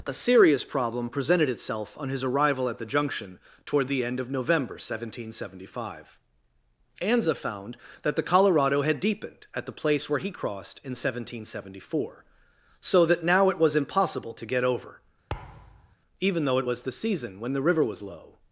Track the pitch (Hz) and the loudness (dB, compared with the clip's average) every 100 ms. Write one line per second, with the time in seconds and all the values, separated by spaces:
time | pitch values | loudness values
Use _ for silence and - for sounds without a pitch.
0 | - 135 - 247 180 135 - 143 120 120 | -2 0 6 8 8 6 0 -2 -2 -2
1 | 120 139 127 175 143 120 - 110 104 - | -4 -4 0 2 2 0 -2 -2 -6 -8
2 | 135 135 131 135 147 131 127 110 110 143 | -6 -2 0 2 2 2 -2 -4 -2 0
3 | 147 - 98 90 - - - 147 131 135 | 0 -4 -10 -16 -20 -18 -2 0 0 -2
4 | 120 127 123 135 123 160 117 87 - 110 | -2 -4 -4 -4 0 0 0 -8 -8 -6
5 | 117 - 113 110 101 90 95 123 110 80 | -6 -8 -6 -6 -6 -10 -12 -10 -10 -12
6 | 76 - _ _ _ _ _ _ _ - | -18 -20 _ _ _ _ _ _ _ -6
7 | 190 240 175 139 123 104 101 123 - - | 0 2 2 0 -4 -6 -10 -14 -18 -4
8 | 151 160 156 185 196 160 139 143 143 143 | -2 -2 4 6 6 6 4 2 0 2
9 | 190 208 90 - - 127 120 - 151 147 | 0 -2 -8 -14 -10 -8 -8 -4 0 0
10 | - 143 185 - 123 98 - - 139 123 | 0 -2 -4 -6 -6 -6 -10 -12 -6 -2
11 | 139 120 113 117 107 110 98 95 - 160 | -2 -2 -8 -8 -6 -8 -8 -14 -4 -4
12 | 107 - _ _ _ _ _ _ - 185 | -4 -8 _ _ _ _ _ _ 2 4
13 | 160 170 160 185 190 170 160 147 139 196 | 6 4 2 4 4 4 2 2 0 0
14 | 185 131 113 110 110 127 127 120 - - | 0 -2 -6 -10 -4 0 0 -2 -6 -20
15 | _ _ _ - - - - - _ _ | _ _ _ -10 -10 -20 -20 -20 _ _
16 | _ _ 190 170 143 131 127 120 131 - | _ _ 0 2 2 2 0 -2 0 0
17 | 226 175 117 95 117 139 143 160 127 95 | 2 -2 -4 -6 -4 0 2 2 0 -2
18 | 101 82 78 - _ | -10 -12 -16 -20 _